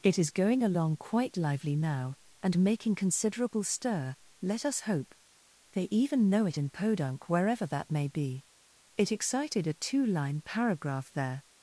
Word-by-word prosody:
It 195 -2 +5
is 165 -5 +3
going 215 +9 +3
along 165 -7 +2
quite 235 +6 -1
lively 145 -3 0
now, 140 -4 -1 0.3
and 185 -2 +1
making 210 +3 +3
considerable 215 +4 +1
stir, 185 - -1 0.3
let 210 +7 -2
us 285 -3 +1
hope. 185 - -3 0.6
They 185 -2 -1
even 250 0 +4
know 205 +2 +4
it 155 -4 -3
in 145 -2 -1
Podunk, 165 -5 -2
wherever 200 +6 +2
that 145 -2 -5
may 145 -2 0
be. 135 -2 -4 0.5
It 205 -2 +2
excited 225 - 0
a 155 - +1
two 265 - +1
line 150 - 0
paragraph 155 - -2
there. 135 -1 -4
185 Hz, 160 wpm, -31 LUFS, 150-220 Hz, 0.6 s, It